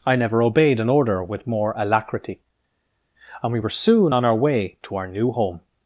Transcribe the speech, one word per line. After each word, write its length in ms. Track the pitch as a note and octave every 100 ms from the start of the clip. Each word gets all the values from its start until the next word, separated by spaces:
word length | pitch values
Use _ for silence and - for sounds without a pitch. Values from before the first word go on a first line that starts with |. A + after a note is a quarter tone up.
I 120 | -
never 260 | B2+ A2+ A2+
obeyed 380 | A#2 A#2 D#3 A#2
an 100 | A2
order 340 | C#3+ A#2 F#2+
with 220 | F2+ G2+
more 300 | - A2 G#2+ -
alacrity, 640 | G#2 A2 - A2+ - F#2+ _ _ _ _ _ _ _ _ - -
and 120 | A#2+
we 80 | A#2
were 100 | G#2+
soon 460 | - - A#3 F3
on 120 | B2
our 100 | A#2+
way 420 | A2+ D3 B2+ F#2 _
to 100 | -
our 140 | G2 F#2
new 240 | F#2+ B2
home. 260 | A#2+ G2 F2 _ _